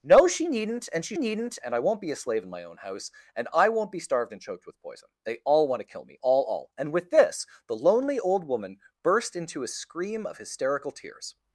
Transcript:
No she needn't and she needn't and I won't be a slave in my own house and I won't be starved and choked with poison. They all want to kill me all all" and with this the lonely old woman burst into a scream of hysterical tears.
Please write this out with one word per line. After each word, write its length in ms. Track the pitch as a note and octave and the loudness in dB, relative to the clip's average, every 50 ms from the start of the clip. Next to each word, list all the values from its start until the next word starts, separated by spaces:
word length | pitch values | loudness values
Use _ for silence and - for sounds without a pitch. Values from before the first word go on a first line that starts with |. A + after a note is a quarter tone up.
| _ | _
No 240 | C#3 F3+ B3+ F4 | 10 10 10 10
she 200 | E4+ - - D#4+ | 8 2 0 -2
needn't 420 | F4 C#4 A3 G#3+ G#3 A#3 A#3+ - - - | -2 -2 -2 -2 -2 -4 -6 -8 -4 -4
and 120 | E3 E3 | -4 -4
she 100 | - A3 | -4 -4
needn't 420 | E4+ C4+ A3 G#3+ G#3 A#3 A#3+ - - - | -4 -2 -2 -2 -4 -6 -6 -8 -10 -6
and 120 | B2 A#2+ | -2 -2
I 40 | A#2+ | 0
won't 200 | C3 F#3 A3 G#3 | 2 0 0 0
be 120 | G3+ D#3+ | -4 -6
a 40 | C3+ | -6
slave 300 | - - B2+ A2 A2 G#2 | -6 -2 -2 -2 -2 -2
in 60 | F#2 | -4
my 140 | F2+ F2 F2 | -12 -12 -12
own 140 | E2+ E2+ | -14 -16
house 320 | E2+ G2 G2 G2 G2+ - - _ - - _ _ | -14 -12 -12 -10 -10 -12 -16 _ -20 -20 _ _
and 120 | - A#2+ - | -8 -8 0
I 180 | - D#3+ F#3 A3 | 2 4 4 4
won't 220 | A3+ A3 G#3+ G3 | 4 0 -4 -4
be 80 | - E3+ | -8 -12
starved 340 | - - C#3 A#2+ A#2 G#2 G#2+ | -4 0 0 0 0 -2 -8
and 80 | F#2+ | -14
choked 260 | - - F#2+ F2+ _ | -12 -12 -12 -12 _
with 120 | E2+ - _ | -20 -20 _
poison. 300 | _ C#2 B1 - _ _ _ _ _ | _ -16 -16 -16 _ _ _ _ _
They 160 | A2+ A#2 - _ | -8 -8 -4 _
all 220 | C#3 D3 D#3 D#3 | 4 4 4 4
want 120 | C3+ B2 A2+ | 2 0 -4
to 40 | G2+ | -4
kill 220 | _ - F2+ C2 | _ -12 -16 -16
me 140 | B1 D2 _ | -16 -18 _
all 220 | - B2+ C3 C3+ - | 2 4 4 4 4
all" 280 | A2 G2+ D#2+ C2 _ _ | 0 -4 -4 -6 _ _
and 160 | - C#3+ D3 D3+ | -8 -6 -2 -2
with 160 | F3 F3 _ | -4 -2 _
this 360 | D4 D#4 B3 - - - - _ - _ _ | 6 6 6 6 2 -10 -12 _ -16 _ _
the 80 | _ A#2 | _ -8
lonely 440 | A2 B2+ E3+ G#3 A#3+ C4+ C#4 C#4+ A#3+ | 2 4 4 4 4 2 0 -4 -2
old 240 | - F3+ F#3+ G3+ E3+ | 0 0 0 0 0
woman 340 | C#3+ B2+ A2+ G2+ F#2+ F#2+ _ _ _ _ _ | -2 -4 -4 -4 -8 -14 _ _ _ _ _
burst 340 | _ E3 F#3+ A#3 - - - | _ 0 0 0 0 -4 -10
into 280 | F3 E3+ D#3+ - D3+ - | -10 -10 -8 -8 -8 -8
a 40 | |
scream 600 | - - - - _ - E3 F3+ G3+ A3 A3 G#3 | -8 -8 -12 -14 _ -10 -8 -8 -6 -8 -8 -8
of 100 | E3+ D3+ | -10 -10
hysterical 540 | - G#2+ - - - - C3+ C#3+ C#3 - C#3+ | -12 -14 -14 -8 -4 -2 -2 -2 -2 -4 -8
tears. 440 | - - - D#2 - - - - - _ _ _ | -12 -10 -16 -16 -16 -14 -16 -18 -18 _ _ _